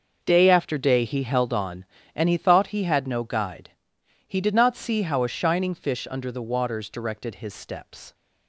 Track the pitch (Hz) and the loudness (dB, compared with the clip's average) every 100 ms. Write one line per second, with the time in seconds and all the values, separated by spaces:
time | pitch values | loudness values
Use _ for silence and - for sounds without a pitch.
0 | _ _ - 175 185 180 - 147 135 123 | _ _ 2 6 6 4 2 0 2 2
1 | 120 139 120 131 123 113 95 90 92 _ | 2 -2 0 0 0 -2 -4 -8 -14 _
2 | _ - 170 175 - 180 202 208 180 147 | _ -2 0 2 4 4 4 -4 0 0
3 | 131 120 117 117 98 80 - _ _ _ | 0 -4 -2 -2 -2 -6 -18 _ _ _
4 | _ _ _ 190 202 208 247 - - 220 | _ _ _ -2 2 4 2 2 -4 -2
5 | 170 139 123 - 170 175 185 175 147 127 | 0 0 -2 0 0 0 -2 -4 -4 -4
6 | - 135 127 123 117 123 123 110 104 - | -6 -6 -6 -8 -4 -2 -2 -4 -6 -6
7 | 113 107 120 104 107 - - 92 - - | -6 -6 -8 -8 -10 -10 -10 -12 -12 -20
8 | - _ _ _ | -20 _ _ _